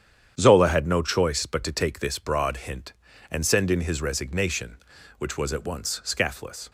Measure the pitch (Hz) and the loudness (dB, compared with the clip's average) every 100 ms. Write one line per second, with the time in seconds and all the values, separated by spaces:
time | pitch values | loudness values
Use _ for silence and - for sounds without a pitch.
0 | _ _ _ - 107 98 85 80 78 87 | _ _ _ 4 8 10 8 4 2 0
1 | 82 - 85 76 - 78 - 71 82 - | 0 0 0 0 -4 -4 -4 -4 -4 -2
2 | 71 - - 76 71 67 - 65 - _ | -6 -6 -4 -2 -2 -4 -10 -12 -12 _
3 | _ - - 80 80 104 95 87 82 76 | _ -20 -8 -4 2 2 2 0 0 -4
4 | 76 67 67 80 95 - 58 58 _ - | -4 -6 -6 -4 -4 -4 -10 -16 _ -20
5 | - _ 76 - 71 73 - 73 - - | -20 _ -8 -4 -4 -4 -6 -8 -8 -8
6 | - - 80 - - - - | -6 -2 -2 -4 -14 -14 -16